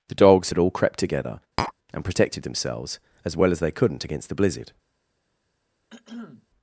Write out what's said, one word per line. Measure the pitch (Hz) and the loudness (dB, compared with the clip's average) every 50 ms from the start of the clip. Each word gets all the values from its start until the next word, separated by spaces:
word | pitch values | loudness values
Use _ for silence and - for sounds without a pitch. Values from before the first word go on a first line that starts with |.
| _ - | _ -14
The | - | 4
dogs | - 104 98 95 92 90 - | 8 8 8 8 8 4 -2
had | 85 87 | 0 0
all | 85 92 | 0 0
crept | - - - - - - | 0 0 -2 -2 0 -4
together, | 95 87 78 69 64 64 - - _ _ _ - - - _ _ _ _ | -4 -4 -4 -6 -6 -8 -12 -14 _ _ _ -4 -4 -4 _ _ _ _
and | - 80 76 | -12 -10 -8
protected | - 87 - 110 - - - | -4 0 0 0 0 0 -12
themselves | - 64 - - - 64 60 58 62 - - - _ _ _ _ _ | -12 -10 -10 -8 -8 -6 -8 -8 -10 -12 -14 -16 _ _ _ _ _
as | 87 78 | -8 0
well | 82 92 92 | 2 2 2
as | 87 78 | 2 0
they | 85 78 | -2 -4
couldn't | 76 - 127 104 71 - - | -2 0 -2 -2 -2 -6 -10
against | - 76 69 - - | -10 -10 -10 -10 -10
the | |
blizzard. | - 71 101 95 71 58 57 - _ _ _ _ _ _ _ _ _ _ _ _ _ _ _ _ _ _ _ _ _ _ _ _ - 240 _ - 233 233 226 160 127 107 _ _ _ _ | -4 -2 -2 -2 -2 -6 -14 -18 _ _ _ _ _ _ _ _ _ _ _ _ _ _ _ _ _ _ _ _ _ _ _ _ -20 -20 _ -18 -16 -16 -16 -16 -20 -20 _ _ _ _